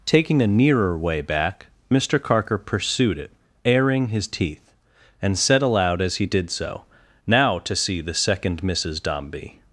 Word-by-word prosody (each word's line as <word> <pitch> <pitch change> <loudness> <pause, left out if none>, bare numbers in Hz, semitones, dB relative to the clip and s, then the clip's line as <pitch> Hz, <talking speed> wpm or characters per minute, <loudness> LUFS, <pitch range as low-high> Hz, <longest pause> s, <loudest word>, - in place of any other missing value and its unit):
Taking 155 -2 +4
a 115 - +3
nearer 105 - +3
way 80 -2 -2
back, 75 +1 -3 0.2
Mister 135 +3 +3
Carker 110 -5 0
pursued 105 +2 -1
it, - - -11 0.3
airing 130 +1 +3
his 110 -3 -3
teeth, 95 -8 -6 0.5
and 100 -1 -1
said 135 +9 +5
aloud 95 -9 +1
as 90 -1 -1
he 100 - -1
did 90 -3 -1
so, - - -6 0.4
"Now - - +4
to - - -5
see 95 -4 0
the 85 0 -8
second 95 -3 -1
Missus 85 -4 -2
Dombey!" 70 -2 -8
100 Hz, 160 wpm, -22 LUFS, 85-120 Hz, 0.5 s, said